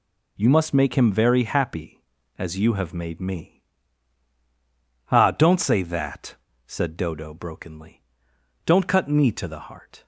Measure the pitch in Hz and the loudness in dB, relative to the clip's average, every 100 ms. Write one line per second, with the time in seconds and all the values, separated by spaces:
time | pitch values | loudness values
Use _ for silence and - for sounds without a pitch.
0 | _ _ _ - 110 151 151 135 135 - | _ _ _ 0 4 4 2 2 2 2
1 | 117 95 117 127 110 143 131 82 - _ | 2 4 2 2 0 -2 -2 -6 -12 _
2 | _ _ _ - 92 95 113 101 87 85 | _ _ _ -8 -6 0 0 0 -4 -6
3 | 85 82 92 92 - _ _ _ _ _ | -8 -6 -6 -6 -10 _ _ _ _ _
4 | _ _ _ _ _ _ _ _ _ _ | _ _ _ _ _ _ _ _ _ _
5 | _ 123 104 - 160 180 - 107 85 85 | _ 4 4 4 4 4 2 0 0 -6
6 | 73 - - - _ _ _ - 85 82 | -6 -10 -18 -20 _ _ _ -6 -6 -2
7 | 90 78 78 80 87 78 82 78 78 _ | -4 -4 -10 -10 -10 -10 -14 -16 -18 _
8 | _ _ _ _ _ _ - 180 190 190 | _ _ _ _ _ _ 2 2 4 -2
9 | 139 147 139 - 87 76 - 78 - - | 2 2 2 0 -8 -10 -14 -18 -20 -20